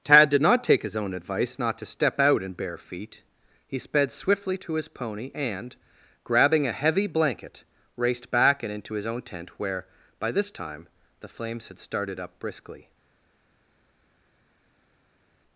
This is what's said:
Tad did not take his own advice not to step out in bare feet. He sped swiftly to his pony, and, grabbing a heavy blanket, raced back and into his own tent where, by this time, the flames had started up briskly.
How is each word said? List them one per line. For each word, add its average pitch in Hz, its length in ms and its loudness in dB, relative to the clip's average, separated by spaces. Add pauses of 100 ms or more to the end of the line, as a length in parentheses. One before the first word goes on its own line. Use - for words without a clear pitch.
Tad 151 260 8
did 135 120 4
not 208 220 4
take 143 200 4
his 98 120 -6
own 104 180 -2
advice 98 460 -2
not 117 180 -2
to - 80 -10
step - 340 0
out 139 220 4
in 95 120 -6
bare 87 240 -6
feet. - 460 -12 (440)
He 135 100 -6
sped 139 340 0
swiftly 190 460 -2
to 160 180 -6
his 156 120 -4
pony, 113 460 -8
and, 120 420 -6 (480)
grabbing 143 440 4
a 110 40 -2
heavy 160 360 0
blanket, 156 560 -2 (320)
raced 120 340 -2
back 131 320 4
and 107 100 -4
into 107 220 -8
his 104 140 -4
own 117 160 -4
tent - 360 -12
where, 95 280 -4 (340)
by 113 120 -2
this 196 200 -2
time, 76 360 -12 (320)
the 104 80 -14
flames 117 420 -8
had 92 80 -16
started 98 420 -6
up 87 200 -12
briskly. 87 500 -10 (2750)